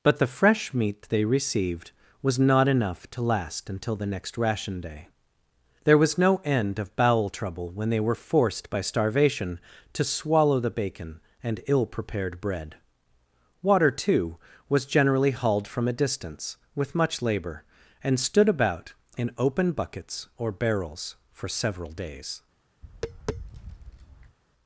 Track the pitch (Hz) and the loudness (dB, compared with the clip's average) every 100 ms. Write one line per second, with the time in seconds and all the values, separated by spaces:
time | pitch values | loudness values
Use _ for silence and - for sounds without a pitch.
0 | 147 143 131 - 202 214 - 127 107 101 | 2 2 -2 4 4 4 -2 0 0 -2
1 | - 110 107 135 - 110 92 85 - _ | -2 0 2 0 0 -2 -2 -4 -10 _
2 | _ _ 135 127 135 131 135 131 101 85 | _ _ -2 4 4 6 4 4 0 -4
3 | - - 120 107 80 - - 95 - 104 | -12 -4 0 0 -2 -10 -10 -8 -6 -4
4 | 101 95 - - 113 104 - 92 82 76 | -4 -6 -8 -2 0 0 -6 -8 -8 -14
5 | - _ _ _ _ _ _ _ - 151 | -20 _ _ _ _ _ _ _ 4 6
6 | 151 - 185 190 147 135 101 95 101 - | 6 4 2 2 0 0 0 -4 -6 2
7 | 120 117 101 - 95 85 87 92 110 113 | 4 4 0 -4 -8 -6 -8 -4 -2 0
8 | 110 117 - 160 113 - - 101 - 120 | 0 -2 0 2 2 -2 -6 -6 -4 -2
9 | 107 123 147 - 90 85 - - _ - | 0 2 2 2 -8 -8 -14 -20 _ -4
10 | 143 - 151 160 151 131 117 101 98 - | -4 -4 0 4 4 2 0 -2 -6 -6
11 | 82 80 _ _ 123 107 - 139 110 - | -14 -14 _ _ -6 -6 0 0 0 -4
12 | 110 104 92 87 101 90 78 - _ _ | -6 -4 -4 -4 -6 -6 -8 -16 _ _
13 | _ _ _ _ _ _ 185 190 156 131 | _ _ _ _ _ _ 2 4 4 2
14 | - 151 85 82 - - _ 139 131 151 | 2 2 0 -8 -20 -20 _ 0 2 4
15 | 139 135 139 117 120 104 101 - 120 120 | 4 4 2 2 2 2 -2 -2 -2 0
16 | 139 - 82 76 - - _ - 139 170 | -2 -2 -10 -10 -14 -14 _ -6 -4 0
17 | 160 - 120 104 85 76 _ _ _ _ | -2 0 -2 -2 -4 -12 _ _ _ _
18 | 139 127 - 208 214 156 110 85 - - | -2 0 2 4 4 4 0 0 -14 -20
19 | _ - 120 - 131 156 180 139 90 95 | _ -6 -6 0 0 0 -2 -2 -6 -10
20 | - - - - 117 92 117 104 82 78 | -12 -14 -14 -8 -6 -2 0 0 -4 -10
21 | - - _ - 95 - 113 90 82 80 | -14 -16 _ -12 -8 -4 -4 -4 -10 -10
22 | 82 67 - - _ _ _ _ - - | -10 -10 -14 -14 _ _ _ _ -20 -12
23 | - - - - - - - - - - | -12 -10 -10 -10 -14 -16 -18 -18 -20 -20
24 | - - - _ _ _ | -20 -20 -20 _ _ _